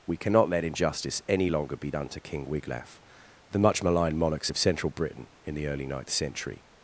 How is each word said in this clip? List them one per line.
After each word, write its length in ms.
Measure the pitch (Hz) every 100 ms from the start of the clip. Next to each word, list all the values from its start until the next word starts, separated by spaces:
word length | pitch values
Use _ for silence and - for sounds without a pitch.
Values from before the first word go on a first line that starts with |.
| -
We 100 | 85
cannot 320 | 104 110 78
let 140 | 87
injustice 580 | 82 78 82 - 69 - -
any 220 | 95 92
longer 280 | 78 69
be 160 | 65 71
done 200 | 73 67
to 120 | -
King 260 | - 78 67
Wiglaf, 540 | 76 - 60 - - - - - - -
the 80 | 101
much 240 | 104 -
maligned 360 | 87 87 82 78
monarchs 320 | 82 78 -
of 100 | -
central 320 | 98 80 80
Britain 380 | - 80 - - -
in 100 | -
the 120 | 73 73
early 200 | 71 67
Ninth 240 | 67 -
Century. 540 | - 73 - - 50 - -